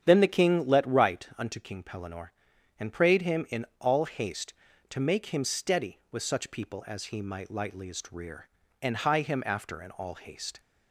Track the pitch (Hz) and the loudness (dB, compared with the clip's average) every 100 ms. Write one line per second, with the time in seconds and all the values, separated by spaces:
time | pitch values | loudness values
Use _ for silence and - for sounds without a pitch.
0 | - 190 190 - 175 175 131 139 131 131 | 8 8 8 6 4 4 4 4 6 6
1 | 107 90 - - 117 117 - 95 - 95 | 6 2 -14 -8 -8 -8 -10 -12 -10 -12
2 | 87 85 90 _ _ _ _ _ 110 - | -10 -12 -14 _ _ _ _ _ -10 2
3 | 175 185 175 160 - 117 117 _ 127 139 | 4 4 2 -4 -4 -8 -8 _ 2 2
4 | 156 - 104 - - _ _ _ _ 135 | 0 -4 -6 -6 -12 _ _ _ _ -4
5 | 135 208 - 156 131 - - 180 101 - | 0 0 -2 -4 -2 -4 -2 -2 -2 -12
6 | _ 117 - 135 - - 104 98 - 101 | _ -8 -4 -4 -4 -10 -8 -10 -10 -10
7 | - 110 101 95 95 107 104 92 92 87 | -8 -8 -6 -8 -6 -6 -6 -6 -10 -10
8 | - 85 85 73 - _ _ _ 131 113 | -12 -12 -10 -12 -18 _ _ _ -4 0
9 | 151 151 151 139 113 104 - 80 90 - | 2 2 0 -4 -2 -6 -6 -12 -12 -10
10 | 92 92 - 73 - - _ _ _ | -10 -10 -16 -12 -12 -12 _ _ _